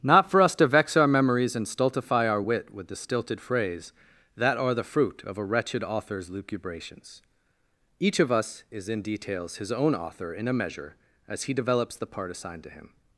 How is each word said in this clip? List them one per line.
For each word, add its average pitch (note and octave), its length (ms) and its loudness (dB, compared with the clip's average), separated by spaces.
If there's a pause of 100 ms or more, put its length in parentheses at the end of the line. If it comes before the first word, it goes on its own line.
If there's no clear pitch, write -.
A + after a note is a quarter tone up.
Not F3 280 6
for F#3+ 100 6
us F3+ 140 6
to D#3+ 120 6
vex D3 300 4
our D3+ 100 6
memories B2+ 480 4
and A2 120 -2
stultify B2 600 0
our G#2+ 140 2
wit G#2 340 -2
with G2 140 -12
the F#2+ 80 -12
stilted A#2 460 -4
phrase F#2+ 520 -4 (440)
that A#2+ 200 2
are B2+ 160 0
the A2+ 120 -2
fruit A#2+ 400 0
of G2 120 -8
a G#2 80 -4
wretched A2 380 -2
author's F#2+ 460 -6
lucubrations. F#2 960 -10 (760)
Each F#3+ 220 2
of C3 100 6
us - 400 0
is G2 180 -8
in A2 140 -4
details G2 540 -6
his G#2+ 160 -6
own C#3 220 0
author E2+ 380 -8
in G#2+ 140 -6
a B2+ 60 -2
measure E2 420 -6 (320)
as - 180 -8
he C#3 80 -4
develops B2 440 0
the A2 100 -8
part F#2 240 -8
assigned E2+ 320 -12
to D2+ 80 -16
him. D2+ 200 -20 (260)